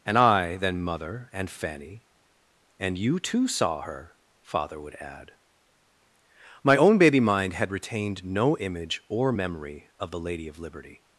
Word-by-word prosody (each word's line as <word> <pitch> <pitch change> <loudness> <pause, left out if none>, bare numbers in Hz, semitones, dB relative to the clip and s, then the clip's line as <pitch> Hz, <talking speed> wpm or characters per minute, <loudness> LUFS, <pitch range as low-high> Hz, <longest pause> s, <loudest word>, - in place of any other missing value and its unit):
And 105 +2 +1
I, 95 -8 +5
then 95 -2 -2
mother, 90 +9 -8
and 95 0 -6
Fanny, 90 +5 -11 0.7
and 95 -2 -3
you 125 - 0
too 235 +8 0
saw 260 - -1
her," - - -13 0.3
father 75 0 -6
would 75 0 -15
add. - - -16 1.3
My 140 -1 +8
own 185 +10 +8
baby 155 -7 +8
mind 100 -5 +2
had 90 +3 -3
retained 100 -1 -6
no 105 - +1
image 85 -4 -5
or 130 +5 0
memory 80 - -7
of - - -9
the 90 - -8
Lady 85 -2 -8
of 75 +2 -19
Liberty. 80 -2 -16
95 Hz, 155 wpm, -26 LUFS, 85-120 Hz, 1.3 s, My